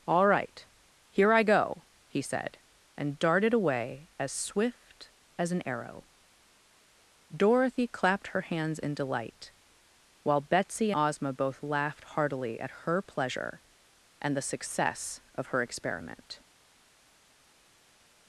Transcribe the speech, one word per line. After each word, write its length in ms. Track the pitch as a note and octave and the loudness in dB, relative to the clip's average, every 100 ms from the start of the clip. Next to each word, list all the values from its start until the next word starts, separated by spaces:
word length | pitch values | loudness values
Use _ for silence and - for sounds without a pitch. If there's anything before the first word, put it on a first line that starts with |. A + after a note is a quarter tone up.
| - | 2
"All 180 | E3 | 4
right. 400 | G3+ F3 - - - _ _ _ _ | 6 4 2 -12 -20 _ _ _ _
Here 220 | - G3+ | 4 6
I 120 | A3+ | 6
go!" 400 | G#3 F#3+ - - - _ _ | 6 4 4 -4 -14 _ _
he 160 | C#3+ | -6
said, 340 | - - - - _ _ _ | -2 -4 -6 -10 _ _ _
and 240 | - D3 C#3+ | -6 -6 0
darted 340 | E3 F3+ A3 | 2 4 4
away 560 | A#3 F3 B2 A#2+ C#3 E3 - | 2 2 0 -4 -10 -16 -6
as 140 | C3+ | -6
swift 800 | - - G3+ A#3+ - - - - _ _ - | -4 -4 -2 -2 -4 -20 -20 -20 _ _ -4
as 140 | F3 | -2
an 120 | F3+ | -2
arrow. 400 | - A#2+ A#2+ - - _ _ _ _ _ _ _ _ _ _ _ _ | -2 -6 -8 -14 -20 _ _ _ _ _ _ _ _ _ _ _ _
Dorothy 520 | D#3 G3+ B3 C4 - A#3+ | 2 4 4 2 0 -4
clapped 400 | - F#3 G3 - | 2 2 2 -2
her 140 | F#3+ | -6
hands 380 | - E3 D#3 D#3 | -4 -2 -2 -2
in 160 | D3 | -4
delight, 560 | C#3+ C3+ C3 A2+ - - _ _ _ _ _ _ _ | -4 -4 -4 -6 -14 -20 _ _ _ _ _ _ _
while 180 | D3 C#3+ | 0 0
Betsy 500 | C#3+ F3 G3+ - A3 | 4 2 2 -2 0
Ozma 380 | D#3+ D3+ D3+ C#3+ | 2 2 0 -6
both 300 | C3 C3+ C3 | -2 -4 -4
laughed 400 | D3 D3 D3 - | -4 -2 -2 -6
heartily 560 | - - D3 C3+ B2 A2+ | -8 -2 -2 -2 -6 -6
at 260 | C3 - | -10 -8
her 160 | - F3 | -2 -2
pleasure 600 | - - B2+ - A#1 - _ _ _ _ _ _ | -2 -4 -4 -4 -8 -10 _ _ _ _ _ _
and 140 | D3 | -2
the 60 | C#3 | -2
success 800 | - C#3 - - D3+ - - - _ | -4 -8 -6 0 -2 -2 -12 -12 _
of 120 | - C#3+ | -10 -4
her 140 | C3 | -2
experiment. 760 | A#2+ - B2+ F2 E2+ - _ - _ _ _ _ _ _ _ _ _ _ _ _ _ _ _ _ _ _ | -2 -6 -6 -6 -10 -16 _ -20 _ _ _ _ _ _ _ _ _ _ _ _ _ _ _ _ _ _